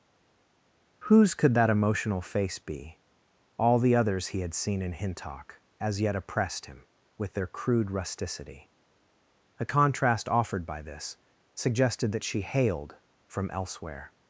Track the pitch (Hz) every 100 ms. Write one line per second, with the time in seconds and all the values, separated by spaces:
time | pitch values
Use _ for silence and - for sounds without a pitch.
0 | _ _ _ _ _ _ _ _ _ _
1 | - 220 208 - 147 117 113 104 104 107
2 | 110 95 - 104 95 - - 73 76 -
3 | _ _ _ _ _ - 117 120 123 120
4 | 107 95 - 98 87 - - 98 92 85
5 | 98 85 76 67 - - _ _ 107 101
6 | 104 98 - - 92 - - 67 _ _
7 | _ - 101 - 92 - - 120 101 95
8 | 87 - 92 - 73 67 _ _ _ _
9 | _ _ _ _ _ _ 117 143 143 131
10 | 131 110 - 117 113 98 85 76 76 73
11 | - - _ _ _ - 135 117 127 -
12 | 113 104 - 113 90 135 120 78 73 -
13 | _ _ _ - 95 92 92 - 82 69
14 | 73 _